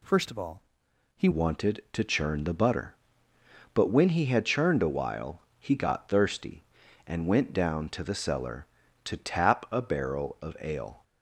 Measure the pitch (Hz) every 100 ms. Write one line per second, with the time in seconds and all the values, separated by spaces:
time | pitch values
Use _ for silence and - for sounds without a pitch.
0 | - 190 - 113 87 87 _ _ _ _
1 | _ _ 185 80 82 76 101 107 _ -
2 | 107 - 76 76 78 85 117 76 - _
3 | _ _ _ _ _ - - - 92 120
4 | 180 165 139 120 107 - 170 151 82 69
5 | 64 53 64 87 _ _ - 143 - -
6 | - 101 98 - - - _ _ - _
7 | - 85 82 110 - - 85 78 80 -
8 | 80 - - 67 62 60 - _ _ _
9 | - - - - 92 120 - 120 120 73
10 | 65 69 73 - - - 78 73 53 76
11 | _ _